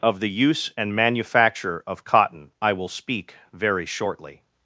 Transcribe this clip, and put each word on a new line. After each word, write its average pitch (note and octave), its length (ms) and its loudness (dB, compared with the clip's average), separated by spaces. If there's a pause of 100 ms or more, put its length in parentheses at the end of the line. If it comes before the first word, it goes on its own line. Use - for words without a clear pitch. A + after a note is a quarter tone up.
Of A2 160 2
the G#2+ 100 -2
use C3+ 460 0
and G#2 200 -4
manufacture A2+ 880 2
of F#2 180 -8
cotton E2+ 460 2 (100)
I G#2+ 140 2
will F#2 140 -4
speak - 480 -10 (180)
very F#2 320 -2
shortly. D#2 560 -8 (240)